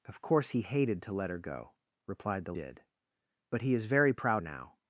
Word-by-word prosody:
"Of - - -16
course 155 -5 +2
he 120 - +1
hated 115 -7 0
to 100 - -8
let 95 -1 -2
her 90 - -5
go," 80 -6 -11 0.3
replied 95 -4 -4
the 85 - -7
did. 80 -8 -10 0.7
But 120 - -1
he 130 +1 +2
is 115 -3 +1
very 140 +3 +6
proud 110 -2 +1
now." 70 -8 -11
105 Hz, 210 wpm, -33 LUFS, 85-125 Hz, 0.7 s, very